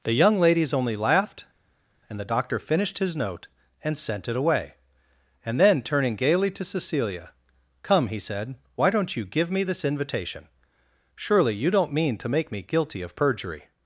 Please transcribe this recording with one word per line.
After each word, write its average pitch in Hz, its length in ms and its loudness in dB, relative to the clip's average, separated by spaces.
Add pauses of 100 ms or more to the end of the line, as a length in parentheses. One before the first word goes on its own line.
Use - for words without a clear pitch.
The 117 100 0
young 190 260 4
ladies 165 340 4
only 123 220 0
laughed, 143 500 0 (640)
and 104 100 -8
the 101 60 -6
doctor 117 340 -2
finished 190 380 -2
his 180 180 -2
note, 101 320 -6 (360)
and 151 140 -2
sent 104 300 -6
it 120 80 -4
away; 127 400 0 (680)
and 117 140 -2
then, 180 220 6
turning 131 340 0
gaily 180 360 2
to 190 120 -10
Cecilia, 110 680 -4 (500)
"Come," 165 260 2
he 104 120 -4
said, 110 360 -6 (200)
"why 147 140 4
don't 202 260 -2
you 107 100 -4
give 165 240 -2
me 190 140 -2
this 180 220 -4
invitation? 139 600 -4 (680)
surely 156 380 4
you 110 160 0
don't 180 240 2
mean 143 240 0
to - 100 -8
make 156 240 0
me 101 100 -6
guilty 147 400 -2
of 87 140 -10
perjury?" 104 500 -2 (200)